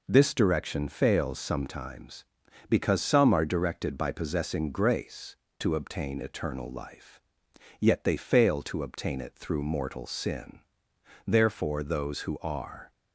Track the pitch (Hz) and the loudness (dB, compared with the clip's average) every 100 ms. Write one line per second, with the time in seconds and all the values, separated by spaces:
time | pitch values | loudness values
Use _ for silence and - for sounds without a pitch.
0 | - 113 143 - 98 80 - - 73 - | 6 6 6 4 4 4 0 -4 -4 0
1 | 127 95 69 73 - 73 64 69 67 64 | 2 4 0 -4 -4 -2 -2 -6 -10 -14
2 | 65 - _ _ _ - - 107 - 95 | -18 -20 _ _ _ -20 0 2 4 0
3 | - 143 139 85 80 87 87 - 78 69 | 4 6 6 6 2 0 0 -2 -6 -2
4 | 71 - 78 85 80 80 78 69 110 101 | -4 -2 -2 -2 -2 -4 -4 0 0 0
5 | - - - - _ _ 92 78 73 90 | -4 -16 -18 -20 _ _ -2 -2 -4 -6
6 | 71 67 67 - 82 65 62 62 50 - | -6 -6 -8 -8 -8 -6 -8 -10 -12 -18
7 | - - _ _ _ - - - 110 - | -20 -20 _ _ _ -20 -20 0 2 2
8 | - 78 - 127 110 73 - 82 67 - | 0 -2 2 4 4 2 -4 -6 -6 -6
9 | - 67 62 _ - 76 73 78 67 62 | -4 -4 -8 _ -4 -2 0 -2 -4 -6
10 | 60 - 104 71 - - _ _ _ _ | -10 -6 -4 -6 -10 -20 _ _ _ _
11 | _ - - 110 110 - 80 73 73 78 | _ -12 2 4 4 2 -4 -2 -2 -2
12 | 71 73 - 76 82 71 - 50 - _ | -2 -4 -4 -4 -4 -6 -8 -14 -18 _
13 | _ | _